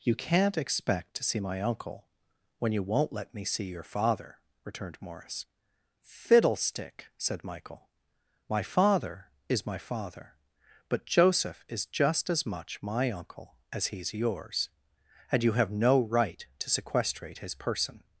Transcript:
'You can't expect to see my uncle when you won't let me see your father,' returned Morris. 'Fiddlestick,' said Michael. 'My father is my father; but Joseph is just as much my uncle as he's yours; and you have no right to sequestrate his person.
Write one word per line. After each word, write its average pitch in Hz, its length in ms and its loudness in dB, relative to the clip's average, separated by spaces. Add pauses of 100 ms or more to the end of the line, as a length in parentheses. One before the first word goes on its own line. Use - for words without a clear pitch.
'You 117 120 2
can't 196 420 2
expect - 580 -2
to - 80 -6
see - 160 -2
my 95 220 -4
uncle 110 460 -4 (500)
when 113 140 0
you 107 100 0
won't 107 320 0
let 104 220 -10
me 101 100 -8
see - 200 -4
your 90 180 -8
father,' 104 560 -2 (240)
returned 92 360 -10
Morris. - 460 -12 (560)
'Fiddlestick,' - 1200 2
said - 240 -4
Michael. 85 440 -12 (640)
'My 107 140 0
father 139 640 2 (180)
is 117 200 0
my 98 100 -6
father; - 600 -8 (520)
but - 160 0
Joseph 175 600 4
is - 180 -6
just - 460 0
as 165 160 -2
much 87 340 -8
my 117 300 0
uncle - 480 -12 (120)
as - 160 -4
he's 90 260 -6
yours; 107 560 -2 (640)
and 120 120 4
you 117 80 6
have 107 180 4
no 120 320 4
right 110 460 0 (100)
to - 120 -10
sequestrate - 680 -2
his - 160 -8
person. - 500 -4 (160)